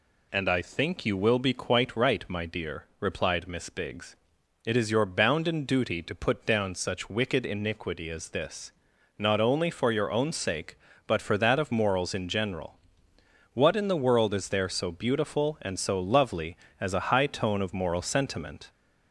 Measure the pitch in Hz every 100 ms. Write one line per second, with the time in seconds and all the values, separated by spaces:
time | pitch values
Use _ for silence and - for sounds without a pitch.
0 | _ _ _ 101 92 90 - - 147 180
1 | 113 98 107 123 131 123 - 120 127 113
2 | 131 101 - 90 85 90 78 73 - _
3 | 101 - 95 87 85 87 - - 76 64
4 | - - _ _ _ _ - 120 107 110
5 | 101 92 110 156 165 160 135 131 117 85
6 | - 101 - 123 - 110 98 90 - 92
7 | - 104 131 135 120 101 104 107 - 85
8 | 80 82 - 92 73 - - _ _ _
9 | _ - 104 107 113 147 170 - 123 110
10 | 101 107 147 - - 82 - - _ -
11 | - 107 - 104 113 135 151 117 104 92
12 | 90 98 92 110 107 85 - _ _ _
13 | _ _ _ _ _ - 147 214 202 175
14 | 127 120 110 98 - 98 92 - 95 85
15 | 113 139 151 147 151 151 98 95 - 95
16 | 90 131 127 90 80 90 - _ 98 92
17 | - 123 143 - 113 101 92 92 92 85
18 | - 139 139 - 73 71 - _ _ _
19 | _